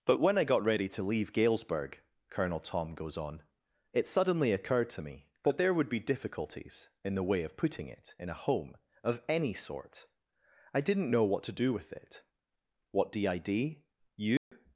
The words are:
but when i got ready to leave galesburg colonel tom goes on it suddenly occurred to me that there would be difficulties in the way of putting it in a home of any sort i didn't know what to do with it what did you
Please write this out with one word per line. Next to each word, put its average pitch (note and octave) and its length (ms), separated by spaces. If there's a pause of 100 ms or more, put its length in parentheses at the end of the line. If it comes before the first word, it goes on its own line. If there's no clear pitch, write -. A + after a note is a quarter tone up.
but - 140
when F#3+ 180
i F#3 60
got B2 220
ready G#2 240
to - 140
leave G#2+ 300
galesburg G#2 680 (280)
colonel F2 300
tom D#2+ 360
goes D#2 220
on D#2 260 (500)
it B2 140
suddenly F3 440
occurred A#2+ 400
to - 100
me C#2+ 280 (140)
that C#3 140
there F3+ 180
would C#3+ 140
be A2+ 100
difficulties - 880 (140)
in G2 100
the G2 80
way F#2 220
of D#2 120
putting D3 320
it - 300
in F2+ 120
a D#2+ 120
home F#2 360 (260)
of A#2 260
any D#3 240
sort - 540 (680)
i C#3+ 80
didn't F#3+ 300
know A2+ 140
what G2 180
to - 80
do A#2+ 200
with G#2 220
it - 300 (680)
what G2 200
did G2+ 720 (320)
you A2 420 (180)